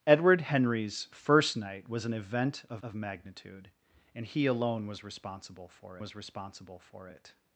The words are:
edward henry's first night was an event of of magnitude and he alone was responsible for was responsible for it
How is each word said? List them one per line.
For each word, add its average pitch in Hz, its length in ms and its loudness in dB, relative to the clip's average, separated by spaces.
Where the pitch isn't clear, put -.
edward 170 340 8
henry's 120 720 0
first - 440 4
night 98 320 -8
was 113 180 -6
an 117 80 -2
event 120 580 -4
of 110 120 -10
of 110 120 -12
magnitude 95 760 -12
and 117 120 -10
he 147 180 0
alone 117 420 0
was 104 160 -10
responsible 95 680 -14
for 92 300 -18
was 101 160 -10
responsible 98 640 -14
for 95 300 -18
it - 260 -20